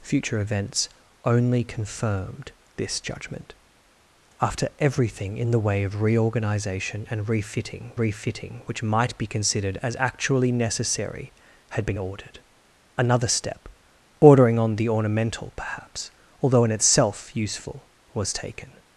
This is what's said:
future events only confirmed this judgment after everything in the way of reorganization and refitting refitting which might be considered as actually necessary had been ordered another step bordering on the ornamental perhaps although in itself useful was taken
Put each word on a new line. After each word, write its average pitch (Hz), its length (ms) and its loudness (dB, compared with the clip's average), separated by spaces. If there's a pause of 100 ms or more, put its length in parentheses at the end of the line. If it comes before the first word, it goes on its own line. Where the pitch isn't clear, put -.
future 127 380 -2
events 101 500 -2 (340)
only 123 400 4
confirmed 107 880 -6 (240)
this - 240 -6
judgment - 540 -12 (880)
after - 280 -2 (100)
everything 117 580 -2
in 120 140 -2
the 117 80 4
way 101 240 0
of 101 180 -4
reorganization 107 1080 0
and 107 180 -4
refitting 113 720 -4
refitting 113 680 -4
which - 180 -6
might 113 340 0
be 113 80 -4
considered 101 560 -2
as 117 140 -4
actually 127 560 0
necessary 113 800 -4 (380)
had 110 140 -4
been 98 140 -2
ordered 98 440 -10 (580)
another 123 300 2
step - 400 -4 (520)
bordering 127 380 10
on 110 180 2
the 113 140 0
ornamental 110 680 -2
perhaps - 540 -12 (320)
although 123 220 6
in 113 60 2
itself 110 640 2
useful - 540 -6 (240)
was 101 220 -4
taken - 440 -12 (180)